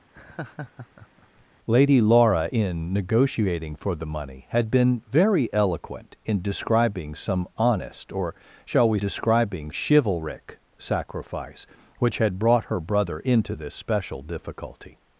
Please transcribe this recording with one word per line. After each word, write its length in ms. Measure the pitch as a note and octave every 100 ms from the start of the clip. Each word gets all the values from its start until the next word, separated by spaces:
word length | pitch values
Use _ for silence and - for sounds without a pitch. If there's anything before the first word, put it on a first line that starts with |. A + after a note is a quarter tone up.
| _ - - - C#3+ - C#3 - A#2+ - - _ _ _ _ _ -
Lady 340 | A#2 C#3 C3+
Laura 480 | G#2+ A#2 A#2 F2 D#2+
in 440 | A#2+ G2+ E2+ E2
negotiating 840 | G2 F#2 A2+ C3+ - G2+ E2+ D#2+ D2+
for 180 | G#2
the 120 | D#2+ D#2
money 400 | D#2 C#2+ C2+ _
had 220 | A#2+ A2+
been 320 | B2 B2 A#2+ -
very 420 | C3 G#3 F#3+ B2
eloquent 640 | G#2 G2+ E2 - D2 - -
in 160 | - G2+
describing 720 | G2 F#2+ - A2+ A#2+ G2+ D2+
some 320 | D2+ - F#2 F2+ -
honest, 560 | A#2+ G#2 - - -
or 200 | F#2+ F2 - - -
shall 240 | - C#3 A#2
we 100 | G#2+
describing 760 | G2+ - - A#2 A2 E2+ D2+
chivalric, 880 | - - D3 A#2 F2 D#2 C2+ - - _ _
sacrifice 880 | - F#2+ - E2+ - D#2 C2 - - - _ _
which 180 | A#2 -
had 200 | A2 F#2
brought 280 | A2+ A#2+ -
her 160 | G2+
brother 380 | E2 G#2 F#2+ -
into 360 | C3 A#2+ G#2 D2+
this 180 | D2
special 480 | - - G#2 - C#2
difficulty. 760 | D2 E2 - - - - - D#2 _